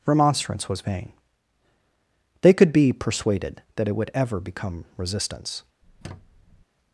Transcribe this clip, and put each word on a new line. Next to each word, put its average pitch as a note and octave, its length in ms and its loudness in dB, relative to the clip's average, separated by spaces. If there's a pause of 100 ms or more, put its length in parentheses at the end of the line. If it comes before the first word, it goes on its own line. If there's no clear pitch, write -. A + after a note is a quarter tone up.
Remonstrance D3 600 2
was F#2+ 140 -4
vain. G2 340 -6 (1300)
They F3+ 120 10
could F3+ 180 0
be C#3 220 4
persuaded - 680 -4 (140)
that G#2+ 120 -2
it G#2 80 -2
would G#2+ 180 -4
ever A#2 260 -2
become F2+ 460 -8 (100)
resistance. - 680 -8 (1300)